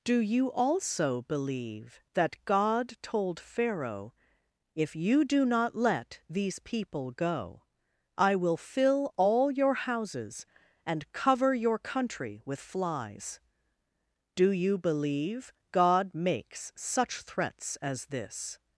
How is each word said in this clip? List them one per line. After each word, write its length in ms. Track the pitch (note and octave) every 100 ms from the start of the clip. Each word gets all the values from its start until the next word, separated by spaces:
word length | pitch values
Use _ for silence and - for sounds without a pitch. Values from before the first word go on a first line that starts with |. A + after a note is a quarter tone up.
Do 160 | - A#3+
you 320 | G#3 B3 C4
also 680 | - B3+ F4+ - - D3 B2
believe 760 | B2 D3+ C#3 C3 A#2 G#2+ A#2 - _
that 220 | - D#3+ -
God 520 | - G3 G#3+ A3+ B3 -
told 380 | - G#3+ F#3 E3+
Pharaoh, 720 | - - A#3 F#3+ B2+ G2+ G#2 _ _ _ _ _ _
"If 220 | D#3 D#3
you 300 | D#3+ F3+ C#4
do 200 | C#4 C#4
not 300 | B3+ A#3 A#3
let 460 | - A#3 D3 - - _
these 300 | E3+ G3 -
people 520 | - A#3 G3 D3+ B2+
go, 520 | B2 E3+ D#3+ F2 - _ _ _ _ _ -
I 180 | G3
will 220 | G3 F3 E3
fill 560 | - - C4+ C#4 C#4 -
all 340 | F#3+ A#3 C#4+
your 220 | C4+ C#4
houses 720 | C4 - A#3 G#3+ B2+ G#2+ - - _ _ _
and 260 | - E3 -
cover 420 | - C4+ B3+ C4+
your 240 | B3+ A3+ A3
country 640 | - C4 B3 - B2 G#2
with 140 | C3+ C#3
flies?" 800 | - F#3+ F3+ D3+ G#2+ G2+ - - _ _ _ _ _ _ _ _ _
Do 160 | - F#3+
you 260 | F#3+ F#3 G3
believe 760 | E3+ D3+ D3 C#3+ D#3+ A#3+ - _ _
God 440 | F#3+ F3+ F3+ F#3+
makes 580 | D#3 F3+ B2+ - - -
such 480 | - - - A#3+ -
threats 540 | - - D#3+ - - -
as 240 | C#3+ C3
this? 540 | - C3+ G2 - - - _